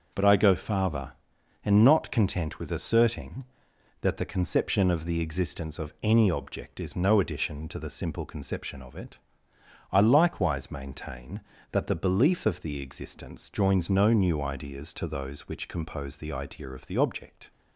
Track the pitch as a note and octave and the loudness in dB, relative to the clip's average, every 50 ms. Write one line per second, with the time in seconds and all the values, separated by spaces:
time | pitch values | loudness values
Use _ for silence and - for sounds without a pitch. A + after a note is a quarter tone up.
0 | _ _ _ - F#2+ G2+ G#2 G2 G#2+ G2+ F#2 E2+ - - G#2+ F#2+ F#2+ F2+ D#2 C#2 | _ _ _ 2 6 6 6 8 6 4 4 4 0 -2 0 0 0 0 -2 -4
1 | C#2 - - _ _ _ _ _ _ _ _ _ _ G#2 G2+ G#2 A2 B2+ D3+ - | -6 -8 -14 _ _ _ _ _ _ _ _ _ _ 4 6 8 8 8 6 4
2 | - - - A#2 G#2 F#2 - F#2+ E2 D#2 - - E2 D2 E2+ D#2+ - - - A2+ | 0 -2 0 0 0 2 0 -2 -2 -4 -4 -8 -6 -4 -4 -4 -2 2 4 4
3 | A#2 A2+ - - C#2 C2+ E2 B2+ C3 _ _ _ _ _ _ _ _ _ _ _ | 4 4 2 -4 -10 -10 -10 -12 -12 _ _ _ _ _ _ _ _ _ _ _
4 | - F#2+ F2 - F2+ - - F#2 F2 - - C#3 - - - G#2 F#2+ F#2 F2 E2 | -2 -2 -2 -2 -6 -4 0 -2 0 2 2 0 0 2 0 2 4 4 2 0
5 | D#2 E2+ E2+ E2 E2+ D#2+ D#2+ F#2 F2+ - - - D#2+ D#2+ D2 - D#2 D2 - _ | 0 -2 -2 -2 -2 -2 0 -2 -2 -2 -2 -6 -6 -6 -6 -6 -8 -8 -8 _
6 | - G#2 A2+ A#2 A2 G2 E2 C#2+ D2 - - - B1+ - _ - F2 D2 - F2+ | 0 2 4 4 4 4 2 0 -4 -8 -12 -12 -12 -12 _ -8 -8 -6 -2 0
7 | F2 G2 A2 G#2 F2 - D#2 C#2+ - - D2+ D2 D#2 D2+ - - D2+ D2 - - | 2 4 4 4 2 0 -4 -6 -4 -6 -6 -8 -8 -8 0 0 0 0 0 -2
8 | F#2 E2 D2 F2 D#2 - - D2+ D2 - - F2+ - - - C2+ C2 B1+ C#2 E2+ | -2 -2 -2 -4 -6 -6 -6 -8 -4 -4 -4 -4 -4 -8 -10 -10 -12 -10 -10 -10
9 | A2+ B2+ - _ _ _ _ _ _ _ _ _ _ - - - _ _ - G2 | -10 -12 -14 _ _ _ _ _ _ _ _ _ _ -20 -20 -20 _ _ 4 4
10 | G#2 A2+ C3 D3+ E3+ E3+ - - F#2 D#2+ C#2+ C2+ - - D#2 C#2 C2+ C#2 C#2 - | 6 8 6 6 6 4 2 0 0 0 0 -2 -6 -8 -10 -8 -8 -8 -10 -10
11 | - - B1+ B1 B1 C2 F2+ G#2+ - _ - - - _ - G2+ F2+ - F2+ E2+ | -10 -10 -10 -10 -10 -10 -10 -10 -12 _ -20 -20 -20 _ -2 -2 0 0 -2 0
12 | - F#2 F#2 G2 B2+ F3 F3+ - - G#2+ E2+ - - E2 C#2+ C#2 C2+ C2 - - | 2 2 4 4 4 2 2 2 0 -2 -2 0 -6 -6 -4 -4 -6 -8 -8 -10
13 | C#2 - - - - C2 D2+ - - - - - G2+ F#2+ G2 F#2+ E2 - F#2+ G2 | -8 -8 -10 -10 -10 -12 -12 -12 -12 -8 -2 2 2 4 4 2 2 2 2 4
14 | G2+ A2 A#2 G#2+ F#2 F2+ D#2+ D2 C#2+ C#2 C#2 C2 C#2 C#2+ C2+ C#2 D2 - - - | 4 4 4 4 4 2 2 0 -2 -4 -4 -6 -8 -8 -8 -10 -10 -10 -6 -6
15 | F#2 D2+ D2+ C#2+ C2+ C2+ C#2+ C#2 - - E2 - - - - F2 D#2+ - - D2 | -6 -4 -4 -6 -6 -6 -8 -10 -8 -10 -8 -8 -8 -6 -4 -4 -4 -4 -6 -6
16 | C#2+ C#2 - - - D2+ D2 C2 C#2+ C#2 - - D2 C2 C2 C2 - - F2+ A2+ | -6 -6 -8 -8 -8 -6 -6 -6 -6 -8 -10 -12 -10 -10 -10 -12 -10 -6 -2 0
17 | C#3+ C3 - - - - _ _ - - _ _ _ _ _ | 0 0 -2 -10 -14 -14 _ _ -20 -20 _ _ _ _ _